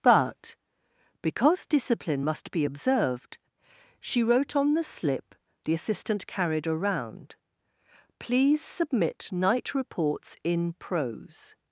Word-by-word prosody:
But, - - +4 0.7
because 335 +6 +3
discipline 230 - +1
must 155 +1 -3
be 160 -4 +1
observed, 145 - 0 0.6
she 245 - +1
wrote 245 +5 +3
on 285 +1 +4
the 330 +1 +2
slip 140 - -3 0.3
the 160 - +1
assistant 205 +3 -2
carried 160 -4 -1
around: 175 +6 -3 0.8
"Please 275 +5 +3
submit 300 -13 -1
night 190 +10 +1
reports 170 - -2
in 170 0 0
prose." 145 - -6
190 Hz, 110 wpm, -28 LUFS, 155-265 Hz, 0.8 s, But